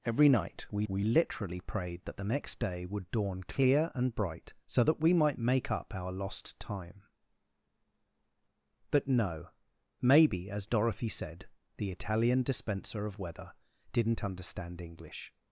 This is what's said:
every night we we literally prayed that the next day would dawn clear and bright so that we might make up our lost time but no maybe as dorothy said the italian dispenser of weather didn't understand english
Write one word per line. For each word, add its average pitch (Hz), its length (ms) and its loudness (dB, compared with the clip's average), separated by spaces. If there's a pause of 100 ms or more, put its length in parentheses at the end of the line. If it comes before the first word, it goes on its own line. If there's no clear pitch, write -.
every 131 260 4
night 101 420 2
we 104 160 0
we 98 180 0
literally 107 560 0
prayed 90 460 -6
that - 100 -8
the 98 80 -8
next 120 340 -2
day 90 280 -4
would 95 260 -6
dawn 98 320 -2
clear 135 500 2
and 123 220 -2
bright 85 380 -4 (120)
so - 180 2
that - 160 2
we 165 140 4
might 151 240 2
make 123 320 0
up - 240 -4
our 92 180 -4
lost - 460 -6
time 95 500 -8 (1800)
but 143 160 2
no 95 440 0 (520)
maybe 123 480 4
as 101 160 -4
dorothy 113 420 0
said 87 380 -4 (300)
the 98 160 -4
italian 117 500 2
dispenser 107 640 -2
of 101 140 -6
weather 87 340 -8 (380)
didn't 113 320 2
understand 90 580 -4
english 82 500 -12 (200)